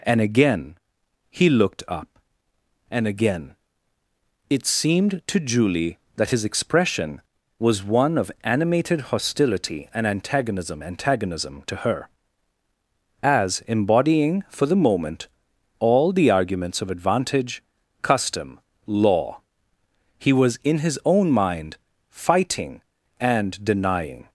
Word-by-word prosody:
And 120 Hz, -1 st, +3 dB
again 110 Hz, -, +2 dB, 0.6 s
he 180 Hz, -1 st, +5 dB
looked 115 Hz, -9 st, +2 dB
up, -, -, -8 dB, 0.8 s
and 120 Hz, -3 st, -1 dB
again 100 Hz, -8 st, -2 dB, 0.9 s
it 135 Hz, -4 st, 0 dB
seemed 180 Hz, +4 st, +2 dB
to 200 Hz, -, +1 dB
Julie 100 Hz, -, 0 dB, 0.2 s
that -, -, 0 dB
his 120 Hz, -4 st, 0 dB
expression 105 Hz, -, 0 dB, 0.4 s
was 115 Hz, -3 st, +1 dB
one 125 Hz, +10 st, +2 dB
of -, -, -1 dB
animated 170 Hz, 0 st, +1 dB
hostility 95 Hz, -, -1 dB
and 115 Hz, 0 st, -2 dB
antagonism 100 Hz, -, -3 dB
antagonism 90 Hz, -, -4 dB
to -, -, -7 dB
her, -, -, -3 dB, 1.1 s
as 95 Hz, -1 st, +2 dB
embodying 145 Hz, -, +3 dB
for 140 Hz, -, 0 dB
the 185 Hz, +5 st, +2 dB
moment 80 Hz, -, 0 dB, 0.5 s
all 125 Hz, -, +4 dB
the 190 Hz, -3 st, +5 dB
arguments 90 Hz, 0 st, 0 dB
of 100 Hz, -, -6 dB
advantage, 125 Hz, +7 st, -2 dB, 0.4 s
custom, 65 Hz, -, -1 dB, 0.3 s
law 105 Hz, 0 st, +1 dB, 0.8 s
he 140 Hz, -, +2 dB
was, 125 Hz, -3 st, +3 dB
in 150 Hz, +3 st, +2 dB
his 155 Hz, -3 st, -1 dB
own 180 Hz, +2 st, +4 dB
mind, 85 Hz, -, 0 dB, 0.3 s
fighting 180 Hz, +2 st, -1 dB, 0.4 s
and 105 Hz, -5 st, -1 dB
denying. 95 Hz, -, -2 dB
115 Hz, 110 wpm, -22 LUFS, 95-145 Hz, 1.1 s, he